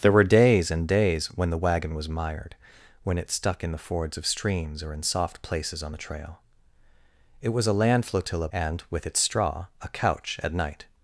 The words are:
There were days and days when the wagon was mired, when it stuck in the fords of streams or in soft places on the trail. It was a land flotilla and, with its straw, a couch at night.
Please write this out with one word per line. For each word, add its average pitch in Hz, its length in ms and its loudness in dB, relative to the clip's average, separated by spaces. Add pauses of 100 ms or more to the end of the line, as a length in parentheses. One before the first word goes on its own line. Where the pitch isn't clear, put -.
There 104 100 8
were 104 120 8
days 107 480 6
and 82 160 0
days 92 400 2
when 90 240 -2
the 85 60 -2
wagon 82 360 0
was 78 160 -8
mired, 80 460 -8 (480)
when 90 160 0
it 82 100 -8
stuck - 340 -2
in 85 80 -4
the 80 60 -6
fords 80 400 -6
of - 80 -12
streams 80 560 -2
or 78 120 -8
in 78 100 -8
soft - 400 -4
places 78 400 -6
on 76 100 -8
the 78 60 -10
trail. 76 420 -12 (1000)
It 117 80 0
was 113 180 0
a 104 60 4
land 117 320 4
flotilla 85 480 -2
and, 82 380 -2
with 80 140 -4
its - 140 -4
straw, 92 480 0 (140)
a - 80 -10
couch - 540 -2
at 78 100 -4
night. 80 320 -4 (180)